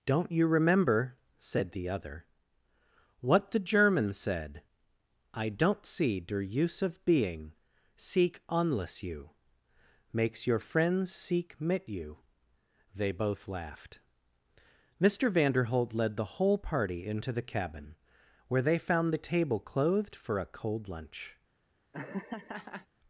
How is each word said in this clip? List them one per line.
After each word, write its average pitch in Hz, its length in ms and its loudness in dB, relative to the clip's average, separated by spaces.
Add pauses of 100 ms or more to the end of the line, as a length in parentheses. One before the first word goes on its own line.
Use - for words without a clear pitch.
'Don't 147 260 0
you 165 160 4
remember,' 160 680 4 (220)
said 98 340 -4
the 90 160 -6
other, 80 380 -6 (920)
'what 147 320 2
the 226 80 2
German 185 540 4
said? 78 500 -4 (680)
"I 110 180 -4
don't 156 360 0
see 110 340 0
der 98 220 -2
use 123 400 -2
of 180 240 -4
being 87 480 2 (420)
seek - 440 0 (100)
onless 160 540 0
you 78 260 -8 (840)
makes 113 360 -2
your 120 100 4
friends 175 560 0
seek - 480 -4
mit 175 260 -2
you."' 80 300 -8 (760)
They 98 160 0
both 104 360 -2
laughed. 85 520 -10 (1000)
Mister 202 300 2
Vanderholt 127 640 2
led 110 240 0
the 107 240 -6
whole 196 160 2
party 98 480 -4
into 107 260 -4
the 117 120 -4
cabin, 78 520 -6 (520)
where 127 160 2
they 160 160 2
found 165 340 2
the 156 60 -2
table 160 400 0
clothed 180 560 0
for 104 240 -2
a 87 80 -4
cold 107 420 -6
lunch. - 500 -12 (1700)